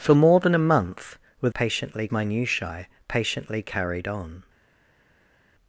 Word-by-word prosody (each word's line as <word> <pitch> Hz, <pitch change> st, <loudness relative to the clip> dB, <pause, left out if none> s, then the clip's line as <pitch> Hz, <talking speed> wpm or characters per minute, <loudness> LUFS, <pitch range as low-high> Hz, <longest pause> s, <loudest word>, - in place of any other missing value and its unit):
For 150 Hz, -, +6 dB
more 165 Hz, +5 st, +8 dB
than 180 Hz, -1 st, +3 dB
a 160 Hz, -1 st, +3 dB
month 110 Hz, -, 0 dB, 0.2 s
were 125 Hz, -, +1 dB
patiently 110 Hz, -2 st, -3 dB
minutiae 105 Hz, -5 st, -2 dB, 0.2 s
patiently 110 Hz, -1 st, -3 dB
carried 90 Hz, -3 st, -5 dB
on. 95 Hz, -3 st, -9 dB
110 Hz, 115 wpm, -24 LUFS, 95-145 Hz, 0.2 s, more